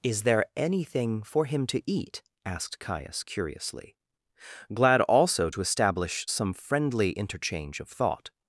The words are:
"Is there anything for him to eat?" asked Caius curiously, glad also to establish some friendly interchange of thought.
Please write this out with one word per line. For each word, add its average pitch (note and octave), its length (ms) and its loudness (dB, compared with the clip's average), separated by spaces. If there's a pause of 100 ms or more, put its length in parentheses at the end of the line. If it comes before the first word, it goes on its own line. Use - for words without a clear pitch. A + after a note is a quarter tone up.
"Is A2 200 -2
there A2+ 220 4 (100)
anything C3+ 680 0
for D#3 220 0
him C3+ 220 0
to - 180 -2
eat?" - 360 -4 (240)
asked F2+ 340 -8
Caius - 440 -8
curiously, - 720 -8 (800)
glad B2+ 280 6
also B2 480 4
to F#2+ 120 -4
establish F2+ 640 0
some G2 260 -2
friendly B2 600 0
interchange E2 720 -6
of - 80 -12
thought. - 420 -2 (180)